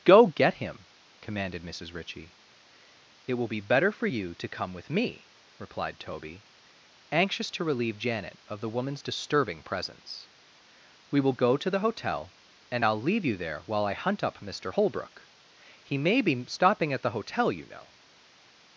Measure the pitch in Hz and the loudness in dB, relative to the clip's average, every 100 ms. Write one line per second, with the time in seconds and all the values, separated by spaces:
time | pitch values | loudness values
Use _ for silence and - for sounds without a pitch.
0 | - 202 226 - 139 - 101 - - - | 12 10 10 6 2 2 -10 -10 -20 -20
1 | - - - 104 95 90 85 - 85 87 | -20 -16 -8 -4 -4 -6 -10 -12 -12 -12
2 | 82 - 80 - - - - - - - | -12 -14 -16 -20 -20 -20 -20 -20 -20 -20
3 | - - - 123 117 110 104 123 190 - | -20 -14 -4 -2 -2 -4 2 4 4 0
4 | 220 120 90 87 117 - 98 92 - 165 | -4 -2 -6 -8 -10 -6 -8 -8 -4 -2
5 | 240 78 - - - - 101 - 80 78 | -2 -8 -20 -20 -20 -18 -12 -6 -6 -6
6 | - 80 78 90 - - - - - - | -12 -10 -12 -16 -20 -20 -20 -20 -20 -20
7 | - 151 196 - 226 - 165 127 117 104 | -4 0 0 -2 -8 -4 -2 0 -2 -2
8 | 120 113 87 - - 104 113 117 131 143 | -4 -4 -8 -16 -14 -8 -6 -4 -6 -6
9 | - - - 147 117 80 - 95 - - | -8 -8 0 0 0 -6 -6 -6 -6 -14
10 | - - - - - - - - - - | -18 -18 -18 -20 -20 -20 -20 -20 -20 -20
11 | - 143 135 123 123 139 185 190 220 220 | 0 2 2 4 4 4 0 0 -2 -2
12 | 107 76 82 - - - - 120 113 107 | -4 -4 -6 -18 -20 -20 -6 0 2 2
13 | 131 220 156 95 82 76 95 107 101 95 | 0 0 0 -2 -4 -6 -2 -2 0 -2
14 | 185 202 113 - 101 - 92 139 208 80 | -2 -2 -4 -4 -12 -8 -4 0 0 0
15 | - - - - - - - - - 139 | -10 -18 -20 -20 -20 -20 -20 -20 -6 0
16 | 156 247 208 123 123 - 180 214 156 131 | 2 2 2 0 -4 2 2 4 -2 0
17 | 123 107 - - 226 90 60 50 - - | -2 -4 -4 0 0 -2 -10 -18 -20 -20
18 | - - - - - - - | -20 -20 -20 -20 -20 -20 -20